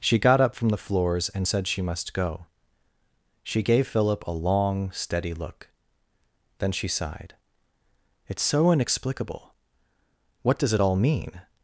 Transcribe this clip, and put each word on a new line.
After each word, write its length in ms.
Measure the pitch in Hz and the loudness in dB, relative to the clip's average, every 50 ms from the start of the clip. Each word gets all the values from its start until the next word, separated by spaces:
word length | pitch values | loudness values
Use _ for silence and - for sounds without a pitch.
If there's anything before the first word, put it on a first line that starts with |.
| - | 2
She 140 | - 120 | 2 2
got 240 | 107 - 127 131 131 | 4 6 6 6 6
up 140 | 135 120 - | 4 2 2
from 140 | - 117 113 | 0 0 0
the 80 | 107 | 0
floors 520 | - - - 98 92 90 87 87 87 87 - | 0 -2 -2 0 2 2 2 0 0 -2 -4
and 180 | - 98 92 | -4 -4 -2
said 220 | - - 101 95 | -2 -2 -2 -2
she 140 | - - - | -4 -4 -4
must 320 | 92 87 85 - - - | -4 -4 -4 -6 -8 -8
go. 340 | - 98 92 85 80 87 87 _ _ _ _ _ _ _ _ _ _ _ _ _ _ _ _ _ _ _ | -4 -4 -4 -4 -4 -8 -14 _ _ _ _ _ _ _ _ _ _ _ _ _ _ _ _ _ _ _
She 200 | _ - - 113 | _ -2 -2 -2
gave 240 | 107 - 117 127 131 | 2 4 4 4 2
Philip 420 | - - 110 107 107 104 104 - | 2 0 2 2 2 0 -2 -4
a 40 | - | -6
long, 600 | 85 82 82 90 95 101 101 98 98 98 98 95 | -6 -2 0 0 2 2 2 0 0 -2 -4 -6
steady 400 | - - - - 87 87 85 85 | -6 -10 -8 -4 -4 -4 -4 -4
look. 380 | 82 80 82 67 - _ - _ _ _ _ _ _ _ _ _ _ _ _ _ _ _ _ _ _ _ | -6 -6 -8 -10 -10 _ -20 _ _ _ _ _ _ _ _ _ _ _ _ _ _ _ _ _ _ _
Then 120 | 98 95 | -2 -2
she 160 | 92 - - | -2 -2 -4
sighed. 480 | 90 - - 82 76 80 82 80 - - _ _ _ _ _ _ _ _ _ _ _ _ _ _ _ _ _ _ - | -4 -4 -4 -6 -6 -8 -12 -14 -18 -20 _ _ _ _ _ _ _ _ _ _ _ _ _ _ _ _ _ _ -10
"It's 140 | 101 - | -6 -4
so 280 | - - - 143 160 175 | -2 0 2 4 4 6
inexplicable. 840 | 170 147 123 - - - - 131 127 - 110 - - - - - _ _ _ _ _ _ _ _ _ _ _ _ _ _ _ _ _ _ | 4 4 2 0 -2 -4 -4 -6 -4 -4 -6 -8 -8 -14 -14 -20 _ _ _ _ _ _ _ _ _ _ _ _ _ _ _ _ _ _
What 160 | _ 120 131 - | _ 0 2 2
does 160 | 147 117 110 | 2 0 2
it 80 | 98 | 4
all 160 | 98 95 95 | 4 4 4
mean?" 440 | 95 107 147 160 98 - - - 90 - _ _ _ | 2 2 2 0 -2 -4 -8 -14 -16 -20 _ _ _